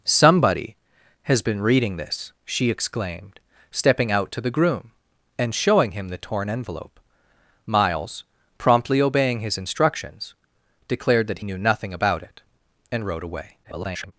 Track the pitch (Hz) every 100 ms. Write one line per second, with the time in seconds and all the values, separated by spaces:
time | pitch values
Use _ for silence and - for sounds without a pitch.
0 | - - 151 180 110 80 - _ _ _
1 | _ _ - 127 117 104 107 131 113 87
2 | 73 - - _ - - 120 110 - 120
3 | 92 87 98 - _ _ _ - 139 127
4 | 117 101 95 - 120 127 170 123 - _
5 | _ _ _ - 120 - - 208 117 92
6 | 95 90 - 107 101 117 113 80 - _
7 | _ _ _ _ _ _ - 107 95 82
8 | 87 - - _ _ _ 127 120 - 139
9 | 139 139 135 117 107 98 95 - 156 -
10 | - - - _ _ _ _ _ - 120
11 | - 120 107 92 104 92 107 107 101 90
12 | 104 85 90 - _ _ _ _ _ 120
13 | 101 82 85 80 - _ - 82 95 90
14 | 85